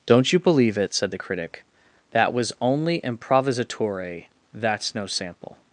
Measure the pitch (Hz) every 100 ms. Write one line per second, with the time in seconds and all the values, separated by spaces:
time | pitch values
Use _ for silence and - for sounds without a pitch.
0 | - 120 131 180 180 151 117 101 95 -
1 | 98 95 - 90 85 - _ _ _ _
2 | _ 117 110 123 110 - 123 143 165 170
3 | 127 113 - 131 135 123 117 - 107 95
4 | 90 85 - _ _ 107 113 107 - 110
5 | 98 - 92 87 - - _